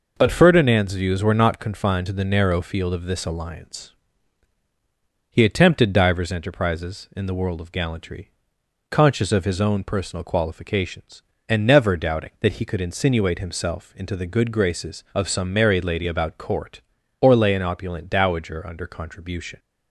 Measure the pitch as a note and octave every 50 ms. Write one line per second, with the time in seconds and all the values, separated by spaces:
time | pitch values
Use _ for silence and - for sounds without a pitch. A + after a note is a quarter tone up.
0 | _ _ _ _ C3 B2 - - D#3+ F3 E3+ F3 D3 B2 A#2 A2 G2+ F#2 F#2+ F#2
1 | F#2+ F#2 F#2 F#2+ G#2 G#2+ G#2+ A2 A2+ A2+ - _ - A2+ G2+ - - G2+ F#2+ F2+
2 | F2+ F#2+ G2 G2 G2 G2 G2 G2+ G2+ F#2 F2 F2 F2 - - G2 F#2 F2+ F2+ F2
3 | F2+ F2 F#2 - - F2+ E2 E2 - E3+ D#3+ C3+ - _ - - - - _ _
4 | _ _ _ _ _ _ _ _ _ _ _ _ _ _ _ _ _ _ _ _
5 | _ _ _ _ _ _ _ A#2+ A2+ G2+ - - E3 F#3 D3+ - B2 G2+ F2+ G2+
6 | F#2 F2+ F2 F2 F2 - F#2 F2 - F#2+ F2 - F#2 F2 E2 E2 F2 F2 G2+ -
7 | - _ _ G#2 G2 F#2+ F#2 F#2 F#2 F2+ F2 E2 E2+ E2+ - F#2 E2+ E2 E2 E2
8 | - - - - - _ _ _ _ _ _ _ _ _ _ _ _ _ - -
9 | D3+ D3 - - G#2 F2+ A2 G2 E2+ G2+ F#2 F2 G#2+ G#2 G#2 G2 F2+ - - G2
10 | F2+ - - E2+ E2+ - - F2+ D#2+ D#2+ - - - - - G2 F#2 - - -
11 | _ _ - - _ _ _ _ _ - A2+ G#2+ G#2 A2+ C#3 D3 A2+ G#2 F#2 D#2+
12 | F2 D#2+ D#2+ D#2+ - - _ _ - G#2 - - A2+ - - F#2 F2+ F2 - -
13 | - C#3+ B2 A2+ G2 F#2 F2 - F#2 F2 - - - F2 E2 E2+ - _ _ -
14 | F#2+ F#2 G2+ F2 F#2 F2 F2+ A#2 A#2 A#2 A2 G#2+ G2 F2+ F2 - - F2 F#2+ -
15 | _ _ _ G2 F#2+ - - G2+ F#2 F#2 F#2 G#2+ A2+ A2 G2 F2+ F2 F2 E2 E2
16 | F2 F2 E2 E2+ D#2+ D#2+ - - - - G#2 D2+ - - - - _ _ _ _
17 | _ _ _ _ - C3 B2+ A#2 A2 G2+ G2 F#2+ F#2 F2+ F2+ - F#2 F2+ F2 D#2+
18 | E2 F2+ - G2 G2 F#2+ F2 E2 D#2+ - D#2+ D#2+ D#2+ E2 E2+ D#2+ E2+ - - -
19 | E2 E2 - - E2 F2 F2 E2+ - - - _ _ _ _ _ _ _